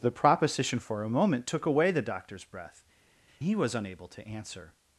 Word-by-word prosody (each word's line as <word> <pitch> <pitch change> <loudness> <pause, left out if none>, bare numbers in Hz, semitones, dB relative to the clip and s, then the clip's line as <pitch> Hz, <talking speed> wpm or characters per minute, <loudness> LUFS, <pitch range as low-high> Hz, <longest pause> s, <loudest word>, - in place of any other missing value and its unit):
The 120 0 +1
proposition 140 -2 +3
for 110 -2 -6
a 110 - -6
moment 130 - +2
took 160 +2 -4
away 155 +5 +4
the - - 0
doctor's - - -9
breath, - - -17 0.6
he 195 +10 -1
was 120 - 0
unable 95 -6 -8
to 105 +3 -18
answer. 110 0 -13
120 Hz, 180 wpm, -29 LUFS, 110-155 Hz, 0.6 s, away